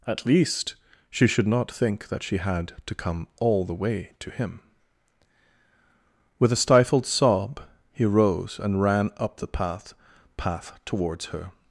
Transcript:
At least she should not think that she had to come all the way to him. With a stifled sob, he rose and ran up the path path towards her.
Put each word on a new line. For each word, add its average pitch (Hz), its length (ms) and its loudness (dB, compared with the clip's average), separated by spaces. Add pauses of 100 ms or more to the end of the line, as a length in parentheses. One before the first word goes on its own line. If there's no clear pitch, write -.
At 110 180 -6
least - 500 2 (340)
she - 180 4
should 104 200 2
not 117 240 0
think 107 360 -2
that - 160 -6
she - 140 -4
had 87 360 -4 (140)
to - 80 -8
come 85 320 -6 (120)
all 107 260 2
the 90 100 -6
way 98 440 -4
to - 120 -14
him. 110 300 -8 (1800)
With 120 120 4
a 120 120 0
stifled 123 420 6
sob, 110 560 0 (300)
he - 140 0
rose 101 520 2
and 98 240 -2
ran 101 360 2
up - 200 -6
the - 100 -8
path 90 460 -6 (440)
path - 340 -6 (140)
towards 87 400 -4
her. - 260 -12 (180)